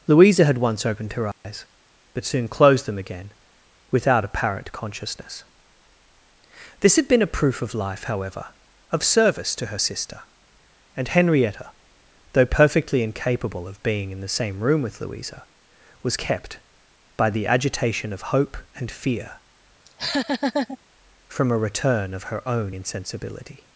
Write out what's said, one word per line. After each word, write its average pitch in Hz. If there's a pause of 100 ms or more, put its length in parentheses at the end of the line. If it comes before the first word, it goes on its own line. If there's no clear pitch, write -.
Louisa 175
had 139
once 113
opened 107
her 113
eyes, - (480)
but 123
soon 123
closed 139
them 104
again, 95 (580)
without 123
apparent -
consciousness. - (1400)
This 196
had 285
been 240
a 196
proof -
of 117
life, 98
however, 95 (440)
of 160
service -
to -
her 101
sister; - (760)
and 131
Henrietta, 156 (600)
though 131
perfectly 143
incapable 110
of 98
being 104
in 95
the 98
same 101
room 147
with 107
Louisa, - (560)
was 127
kept, - (580)
by 110
the 101
agitation 123
of -
hope 139 (200)
and 120
fear, - (1900)
from 127
a 113
return 104
of 95
her -
own 110
insensibility. 101